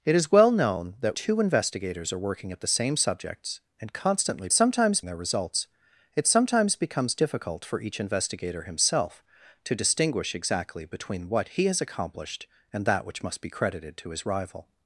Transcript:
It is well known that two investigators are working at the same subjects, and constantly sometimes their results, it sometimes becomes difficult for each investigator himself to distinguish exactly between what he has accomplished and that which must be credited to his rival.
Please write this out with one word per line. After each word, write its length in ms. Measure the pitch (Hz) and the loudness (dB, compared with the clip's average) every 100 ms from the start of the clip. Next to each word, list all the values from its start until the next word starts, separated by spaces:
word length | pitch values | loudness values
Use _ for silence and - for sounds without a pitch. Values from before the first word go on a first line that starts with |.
It 120 | - | 4
is 160 | 170 170 | 2 8
well 180 | 208 226 | 8 10
known 460 | 226 120 90 87 101 | 8 2 0 -6 -2
that 140 | 107 | -2
two 300 | - - 220 | 0 0 2
investigators 720 | 202 135 - 98 92 87 82 | 4 2 2 -4 -6 -4 -6
are 140 | 92 98 | -4 -4
working 260 | 95 98 | -4 -8
at 80 | 90 | -6
the 140 | - | -2
same 200 | - 123 | 0 0
subjects, 640 | 151 - 90 82 - - - _ _ | 2 0 0 -6 -10 -12 -12 _ _
and 100 | 110 | -12
constantly 580 | - 190 196 - - 92 | -2 0 2 0 -4 0
sometimes 480 | - 247 247 220 202 90 | 2 2 2 2 0 -4
their 100 | 85 | -8
results, 500 | 87 110 90 - - _ _ _ _ - | -4 -2 -2 -6 -8 _ _ _ _ 0
it 120 | - | 4
sometimes 480 | 233 247 233 202 - | 4 6 2 2 0
becomes 400 | 165 - 123 - | -2 0 -2 0
difficult 500 | 156 123 - 78 - | 0 0 -6 -8 -6
for 160 | - | -6
each 180 | 110 - | -6 -6
investigator 640 | 101 98 - 95 90 87 | -2 -2 -2 -6 -6 -6
himself 600 | 90 82 - 160 80 - _ _ - _ | -8 0 2 2 -2 -8 _ _ -20 _
to 100 | - | -6
distinguish 640 | 110 - - 160 110 - 90 | -2 0 2 2 2 -4 -6
exactly 500 | - 95 82 85 78 | -2 -2 -2 -10 -10
between 440 | - - 95 87 | -10 -6 -6 -2
what 180 | 110 95 | -2 -2
he 180 | - 190 | 0 0
has 160 | 180 | 0
accomplished 640 | 135 - 85 - 76 - - _ _ | -4 -4 -6 -6 -12 -12 -14 _ _
and 140 | 104 101 | -2 2
that 200 | 98 - | 2 -2
which 180 | - | -8
must 180 | 123 - | -8 -8
be 80 | 85 | -10
credited 480 | - 107 92 78 - | -2 -2 -2 -12 -12
to 140 | 87 | -10
his 120 | 80 | -8
rival. 440 | - 98 92 - - _ | -4 -4 -4 -12 -18 _